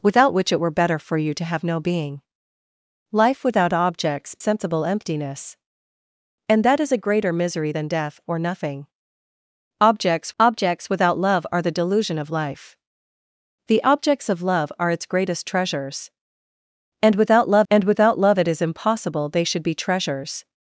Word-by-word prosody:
"Without 245 +7 +5
which 190 -1 +1
it 170 - +2
were 170 0 -1
better 170 0 +1
for 160 +1 -5
you 155 -1 -2
to 170 - -5
have 165 0 -4
no 165 -1 -2
being. 155 -4 -4 0.9
Life 225 +5 +2
without 200 -9 +2
objects 170 -4 -2
sensible 195 -7 -2
emptiness, 155 -8 -5 0.9
and 220 0 +4
that 270 +5 +4
is 295 -2 -2
a 255 - +3
greater 205 -2 0
misery 170 -3 -2
than 155 -1 -5
death 155 -3 -4
or 170 0 -3
nothing. 155 -5 -6 0.9
Objects 205 -7 +3
objects 220 -7 +2
without 180 -3 +2
Love 190 -1 +1
are 175 0 0
the 170 0 -2
delusion 180 +1 -1
of 150 0 -7
life. 155 -4 -6 0.9
The 220 -1 +3
Objects 285 -3 +2
of 180 -3 -2
Love 180 -5 -1
are 175 0 +1
its 170 - -4
greatest 185 -2 -2
treasures: 160 -8 -4 0.9
and 215 -1 +6
without 220 +1 +4
Love 205 0 +5
and 210 -1 +5
without 215 +1 +4
Love 200 0 +4
it 175 -1 +2
is 165 0 -2
impossible 165 -3 -2
they 170 +2 0
should 170 -1 -2
be 165 - -1
treasures. 155 -6 -4
175 Hz, 165 wpm, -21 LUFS, 160-210 Hz, 0.9 s, and